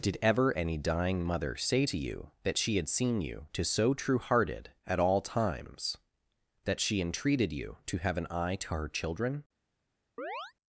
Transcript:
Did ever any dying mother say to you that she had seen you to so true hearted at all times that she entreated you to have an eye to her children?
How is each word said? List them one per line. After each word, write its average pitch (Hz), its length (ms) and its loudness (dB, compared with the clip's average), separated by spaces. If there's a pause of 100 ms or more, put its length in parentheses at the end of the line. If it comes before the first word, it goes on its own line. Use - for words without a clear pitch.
Did 190 180 0
ever 120 380 4
any 82 220 0
dying 87 440 0
mother 78 320 -2
say 131 300 0
to 135 140 -2
you 58 340 -6 (120)
that - 140 0
she 110 200 0
had 80 100 2
seen 120 340 0
you 60 300 -6
to 87 140 -2
so 117 280 4
true 135 260 2
hearted 104 500 0 (180)
at 90 120 0
all 92 200 6
times - 800 -4 (640)
that - 160 0
she 101 220 2
entreated 101 500 2
you 60 360 -8
to - 100 -2
have 87 200 0
an 85 140 -2
eye 87 240 0
to - 140 -8
her 78 180 -2
children? 117 560 -4 (1300)